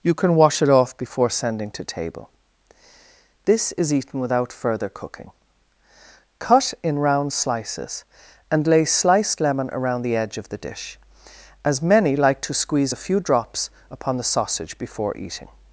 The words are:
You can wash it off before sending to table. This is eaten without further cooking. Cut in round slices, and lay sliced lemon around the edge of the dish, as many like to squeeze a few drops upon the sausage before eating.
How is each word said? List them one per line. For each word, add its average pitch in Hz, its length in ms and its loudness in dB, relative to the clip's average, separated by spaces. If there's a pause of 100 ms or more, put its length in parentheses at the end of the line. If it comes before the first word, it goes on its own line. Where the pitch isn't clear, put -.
You 170 100 2
can 170 220 2
wash 156 260 6
it 143 80 4
off 131 280 6
before 123 320 0
sending 107 420 -4
to - 120 -12
table. - 460 -10 (1160)
This 220 280 2
is 151 200 -2
eaten 139 260 -2
without 123 320 0
further 110 380 -2
cooking. - 420 -14 (1080)
Cut - 340 4 (100)
in 151 140 0
round 143 360 0
slices, - 680 -6 (460)
and 156 160 0
lay 160 200 4
sliced - 540 2
lemon 135 320 -2
around 127 300 -2
the 120 140 -2
edge 110 220 -4
of 107 120 -12
the 104 80 -8
dish, - 400 -12 (680)
as 139 180 0
many 170 340 4
like 139 260 2
to - 120 -8
squeeze 139 400 0
a 123 60 -4
few 190 220 -2
drops 131 520 -2 (200)
upon 131 260 -4
the 123 60 -6
sausage - 560 -4
before 107 380 -6
eating. - 320 -12 (240)